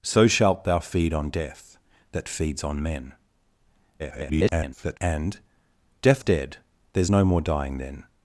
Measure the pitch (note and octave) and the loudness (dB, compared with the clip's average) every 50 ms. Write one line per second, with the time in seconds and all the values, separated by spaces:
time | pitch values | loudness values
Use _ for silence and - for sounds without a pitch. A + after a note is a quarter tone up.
0 | - - - A2 A2 A#2 - - A2+ G2 F#2 - - - F2 E2+ - - - F2+ | -8 2 4 6 6 6 6 4 4 2 2 0 -2 -2 -2 -2 -2 -2 -2 0
1 | E2 E2 E2 D#2 D2 D2+ - E2+ D#2+ - - - - - - _ _ _ _ _ | 0 0 0 -2 -4 -4 -6 -6 -8 -8 -12 -20 -20 -20 -20 _ _ _ _ _
2 | _ _ - F2 - - - - E2 D#2 D2 - - D2 D2 D2 D2+ D#2+ D#2+ C#2 | _ _ -10 -10 -10 -8 -6 -4 -4 -4 -4 -4 -6 -6 -6 -4 -4 -4 -6 -6
3 | B1+ C2+ - _ _ _ _ _ _ _ _ _ _ _ _ _ _ _ _ _ | -10 -14 -20 _ _ _ _ _ _ _ _ _ _ _ _ _ _ _ _ _
4 | D#2 C#2+ - - D2 C#2 D2+ D#2 F2+ G#2+ F2 E2 D#2+ C#2 C2 - - E2+ - - | -12 -12 -10 -12 -6 -4 0 0 2 2 2 0 -2 -4 -10 -10 -10 -10 -6 -4
5 | F#2 F2 D#2+ D#2 D2+ F#2 - - _ _ _ _ _ _ _ _ _ _ _ _ | -2 -2 -2 -2 -4 -6 -6 -8 _ _ _ _ _ _ _ _ _ _ _ _
6 | - B2+ C3+ C3+ - - F#2 D2+ C2+ C#2 - - _ _ _ _ _ _ _ F#2+ | 4 4 4 4 2 0 0 0 0 -8 -14 -20 _ _ _ _ _ _ _ 0
7 | F2+ F2+ G2+ G2+ G2 F#2 F2 E2+ D#2 E2 D#2 D2 C#2 C2+ C#2 C2 C2 C2+ C#2 C2+ | 2 4 4 4 4 4 4 2 2 0 -2 -2 -2 -6 -6 -8 -10 -10 -12 -14
8 | - _ _ _ | -18 _ _ _